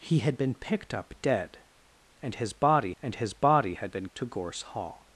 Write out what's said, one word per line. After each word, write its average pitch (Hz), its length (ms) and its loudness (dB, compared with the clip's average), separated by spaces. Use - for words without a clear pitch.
He 165 160 2
had 127 160 2
been 135 200 0
picked - 400 -4
up - 260 -8
dead, 104 380 0
and 127 120 -6
his 107 200 -4
body 143 480 4
and 120 120 -4
his 110 200 -4
body 139 400 4
had 95 180 -8
been 95 220 -6
to - 120 -6
Gorse 90 360 -6
Hall. - 440 -10